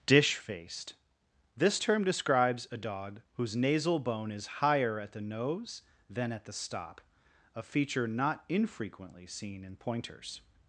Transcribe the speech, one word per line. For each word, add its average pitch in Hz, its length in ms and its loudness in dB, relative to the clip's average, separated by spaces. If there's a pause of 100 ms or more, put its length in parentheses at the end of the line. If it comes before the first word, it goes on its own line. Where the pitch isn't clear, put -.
Dish 143 280 10
faced. - 600 -10 (600)
This 196 240 2
term 214 280 2
describes 127 680 4
a 120 60 -6
dog 101 420 -8 (140)
whose 113 220 -2
nasal 151 440 2
bone 110 320 -2
is 104 280 -10
higher 135 380 4
at 101 140 -8
the 107 100 -8
nose 127 600 -6 (280)
than 117 220 -2
at 113 140 -8
the 107 60 -12
stop 90 500 -8 (540)
a 113 60 -6
feature 139 460 0
not 131 400 0
infrequently 95 760 -4
seen 98 380 -10
in 95 120 -12
pointers. - 640 -6 (280)